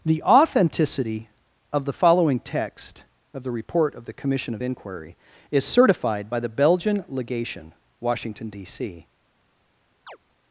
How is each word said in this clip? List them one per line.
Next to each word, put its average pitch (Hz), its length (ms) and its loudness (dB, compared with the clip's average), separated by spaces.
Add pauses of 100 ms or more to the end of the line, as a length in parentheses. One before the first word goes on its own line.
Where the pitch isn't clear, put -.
The 160 200 0
authenticity 165 1040 2 (420)
of 139 140 -2
the 135 80 -4
following 170 460 4
text - 640 -8 (320)
of 127 80 -10
the 127 80 -4
Report 143 420 0
of 117 120 -18
the 113 80 -12
Commission 135 420 -4
of 107 80 -8
Inquiry 98 560 -8 (340)
is 139 140 2
certified 113 680 4
by 120 140 -4
the 117 80 -4
Belgian 175 600 2
Legation, 120 640 -6 (300)
Washington, 117 480 -4
D 101 160 -12
C 90 420 -10 (1400)